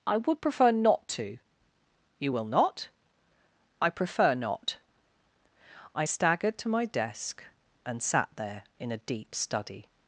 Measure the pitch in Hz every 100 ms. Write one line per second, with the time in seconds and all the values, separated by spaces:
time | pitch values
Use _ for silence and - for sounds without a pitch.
0 | - 214 226 320 311 - 247 226 220 -
1 | - - 101 120 _ _ _ _ _ _
2 | _ _ 139 123 110 139 302 - - _
3 | _ _ _ _ _ _ _ _ 170 -
4 | 180 - 175 127 113 - - - _ _
5 | _ _ _ _ _ _ - - - -
6 | 156 - 170 170 208 220 233 226 233 123
7 | 113 - - - - _ _ _ 131 117
8 | - 147 - - 107 101 - _ 123 113
9 | - 113 - - - 107 - 101 - _